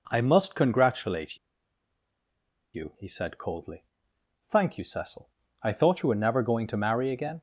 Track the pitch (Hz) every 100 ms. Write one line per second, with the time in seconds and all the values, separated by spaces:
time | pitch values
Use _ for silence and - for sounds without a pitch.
0 | - 117 123 175 - - 135 117 127 -
1 | - 85 78 - _ _ _ _ _ _
2 | _ _ _ _ _ _ _ 82 78 _
3 | 98 - 85 - - 85 80 85 _ _
4 | _ _ _ _ _ 214 185 - - -
5 | - - - _ _ _ 110 101 165 185
6 | 143 104 110 127 120 113 110 104 104 117
7 | 131 131 147 165